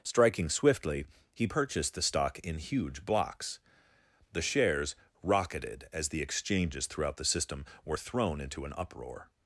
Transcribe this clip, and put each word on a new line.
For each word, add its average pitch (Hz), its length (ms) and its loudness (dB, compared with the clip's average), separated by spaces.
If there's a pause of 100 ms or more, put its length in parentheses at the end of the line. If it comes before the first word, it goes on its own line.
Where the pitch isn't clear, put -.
Striking 110 460 6
swiftly, 78 560 2 (280)
he 117 140 0
purchased 117 500 0
the - 60 -4
stock 69 380 0
in 80 180 -4
huge 76 480 -2
blocks. - 540 0 (720)
The - 100 -2
shares 80 540 2 (280)
rocketed 87 680 0
as 80 180 -4
the 80 120 -2
exchanges 85 680 0
throughout 71 300 -2
the 78 80 -8
System - 400 -2 (180)
were 78 140 -2
thrown 90 440 0
into 69 260 -6
an 71 120 -8
uproar. 62 540 -10 (140)